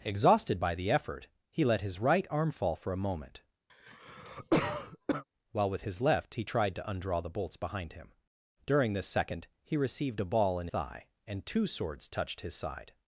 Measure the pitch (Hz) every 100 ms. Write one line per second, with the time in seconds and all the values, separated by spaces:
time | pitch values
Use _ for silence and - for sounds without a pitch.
0 | 113 101 139 214 - 95 87 85 92 147
1 | - 69 - _ _ - 131 107 98 90
2 | 123 180 - 151 160 - 92 80 95 92
3 | 98 87 65 - _ _ _ - - -
4 | - - - - - - - 587 - -
5 | - 143 - _ _ 107 101 95 107 92
6 | 135 127 - - 104 120 104 90 107 92
7 | 92 85 85 104 87 - 90 101 80 85
8 | - _ _ _ _ _ - 143 117 98
9 | - 104 82 82 - _ _ 156 135 -
10 | 139 107 92 113 98 90 87 92 69 -
11 | - _ - 98 - 220 214 - 90 71
12 | - - - - 90 - 80 67 - _
13 | _